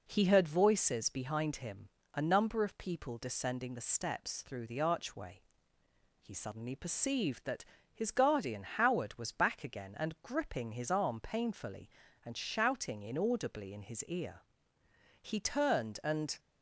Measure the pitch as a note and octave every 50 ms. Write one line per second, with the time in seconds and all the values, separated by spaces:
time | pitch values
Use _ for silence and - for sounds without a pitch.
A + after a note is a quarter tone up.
0 | _ - - G#3 G3+ F3+ G3+ G3 F3+ D3+ D3 F3 G3 G#3+ A3 G3 - - C3+ A2+
1 | A2 - _ C3 B2+ C3 D#3 D3+ D#3 D#3 C#3+ - B2+ A2 G2 G2 G2 - _ _
2 | _ _ - C#3+ D3+ D#3+ F3+ G3+ A3 G#3+ A#3 A3+ G#3 G3 - - - F#3 F3 -
3 | - - A#2 A#2 - B2+ - - - B2+ B2+ B2+ B2+ B2 B2+ A#2+ - - - -
4 | - E3 A#2+ - _ - - - - - C#3 B2 A#2 G#2+ A#2 C3 D3+ E3 E3+ -
5 | - - - - G2+ F2+ G2 - _ _ _ _ _ _ _ _ _ _ _ _
6 | _ _ _ _ _ - G2+ - - - G2+ A2 A#2 B2 C3 - - F3 - -
7 | - C4+ C#4 C4 G#3+ D3 B2 - _ - B2 - - - - _ _ _ _ -
8 | A3 G#3 - - B3+ C#4+ D#4 C#4+ F3+ C3 A2 G2+ G2 - - - A3+ B3+ B3+ E3+
9 | A2+ G2+ - - A#2 - - - E3+ A3+ - - - B2+ - G#2 G2 F#2+ G2+ -
10 | D#3 D#3+ D#3 _ - - A#3+ D#4 D4+ - - C#3 A#2 A2+ G#2+ A#2+ B2 - F3+ G3+
11 | F#3+ C#3+ A#2 A2 - - - A3+ A#3+ A#3 - - - A2 F#2+ F#2+ F#2+ - _ -
12 | - - _ _ _ A#2+ A#2 - - - - A3 A3 B3 C4+ - - - A2+ G#2
13 | G2+ G#2+ B2 D3+ G3 A#3 B3 - - A2 - A2 G2+ F#2+ G2+ G#2 F#2+ - A#2+ -
14 | - - E3 F3+ D3+ F#2+ F#2 F2+ _ _ _ _ _ _ _ _ _ _ _ _
15 | _ _ _ _ _ - - G#3 _ - - C#4+ D4 C#4+ A3+ C#3 A2+ A2 G#2 -
16 | - D3+ D#3 D#3 D3+ C#3+ - - _ _ _ _